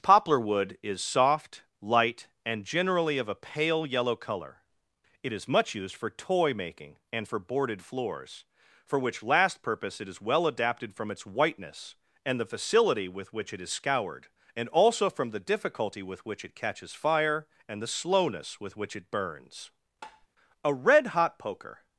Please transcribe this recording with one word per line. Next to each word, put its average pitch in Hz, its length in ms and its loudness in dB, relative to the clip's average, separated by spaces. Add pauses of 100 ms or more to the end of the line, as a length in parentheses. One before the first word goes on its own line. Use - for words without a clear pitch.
Poplar 190 380 8
wood 101 420 0
is 101 180 -4
soft, - 640 2 (180)
light 117 480 2 (160)
and 110 220 -4
generally 165 540 0
of 113 100 -4
a 98 60 -2
pale 160 500 -2
yellow 123 300 0
color; 87 480 -8 (580)
it 127 100 -6
is 104 160 -8
much 185 280 2
used 95 180 -6
for - 160 -6
toy 170 460 0
making 82 420 -10 (160)
and 113 140 -4
for 113 120 -6
boarded 113 460 -4
floors, 95 640 -8 (400)
'for 143 120 0
which 123 240 -2
last 160 400 2
purpose 104 380 -6
it 101 80 -8
is 92 140 -14
well 151 260 2
adapted 117 460 -2
from 107 180 -6
its - 140 -10
whiteness 101 680 -4 (280)
and 127 160 -2
the 113 80 -2
facility 123 640 2
with 95 240 -12
which 110 180 -6
it 98 80 -10
is 90 100 -10
scoured, 98 580 -4 (280)
and 117 140 -6
also 202 400 6
from 120 220 -4
the 104 140 -6
difficulty 123 560 -4
with 92 220 -10
which 104 220 -8
it - 100 -18
catches 98 380 -8
fire 156 520 0 (220)
and 107 140 -8
the - 120 -6
slowness 165 640 0
with 101 200 -12
which 104 180 -6
it 92 140 -14
burns. 78 600 -6 (960)
A 147 80 2
red 214 420 6
hot 170 240 2
poker - 460 -12 (140)